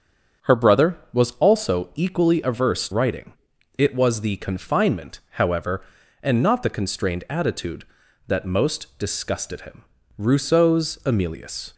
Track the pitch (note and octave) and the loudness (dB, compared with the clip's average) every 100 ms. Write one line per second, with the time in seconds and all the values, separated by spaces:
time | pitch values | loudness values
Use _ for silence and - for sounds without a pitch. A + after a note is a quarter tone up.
0 | _ _ _ _ - A#2+ A#2 G2+ D#3+ E3+ | _ _ _ _ 2 6 6 6 4 0
1 | _ A#2+ A#2+ - E3+ A3 - F2+ F2 - | _ 0 0 4 4 4 2 -2 -2 -4
2 | F3+ F3+ E3+ E3+ - A#2 B2+ F2 - G2+ | -4 0 2 2 0 0 0 0 -4 -2
3 | B2+ D#2+ - _ _ _ _ - C#3+ B2+ | -2 -4 -14 _ _ _ _ -2 0 2
4 | B2+ A2 G#2+ G2 - F2+ - D#3 G#3+ F#2 | 0 0 -4 -4 -4 -6 -2 0 0 -2
5 | D2+ - _ - F#2+ E2+ F2 F#2+ - _ | -8 -20 _ -2 -2 0 -4 -8 -10 _
6 | _ _ - A#2 E3 B3 - - F#2+ - | _ _ -2 2 2 0 -2 -4 -6 -4
7 | F#2+ F2 - D#3+ D3+ - F2 D2+ - _ | -4 -4 -6 -4 -4 -4 -10 -10 -16 _
8 | _ _ - F#2+ F#2 F#2 C#3+ - - _ | _ _ -6 -4 -2 0 0 -4 -14 _
9 | G2+ - - F#2 - F2 - - _ _ | -8 -6 -6 -6 -6 -12 -14 -20 _ _
10 | _ - G#2+ C#3 - E3 E3+ E3 D#3 - | _ -4 0 0 2 4 4 2 -2 -6
11 | C#3+ A2 E2+ C#2+ - - - | -2 0 0 -6 -12 -14 -14